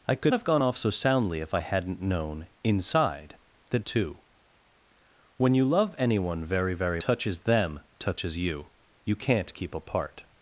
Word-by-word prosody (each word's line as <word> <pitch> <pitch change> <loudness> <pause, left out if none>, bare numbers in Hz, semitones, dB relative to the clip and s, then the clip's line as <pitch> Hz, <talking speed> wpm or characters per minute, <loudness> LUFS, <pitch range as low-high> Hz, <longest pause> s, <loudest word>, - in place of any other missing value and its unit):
I - - +3
could - - +2
have 245 -2 +1
gone 155 -4 +4
off 125 -2 +2
so 110 - +2
soundly 105 -7 +2
if 80 0 -9
I - - +3
hadn't 95 -1 -3
known, 80 -4 -3 0.2
inside, 95 - +1 0.3
that - - +1
Too. - - -1 1.2
When 130 0 +4
you 130 0 +5
love 200 +9 +3
anyone 95 -10 0
very, 95 +2 0
very 90 -1 -1
touches 105 -4 -1
them 100 -9 +2 0.2
touches 85 -1 -3
you. 80 -5 -3 0.4
You 105 - 0
can't 115 - 0
keep - - -8
apart. - - -5
95 Hz, 160 wpm, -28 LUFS, 85-125 Hz, 1.2 s, you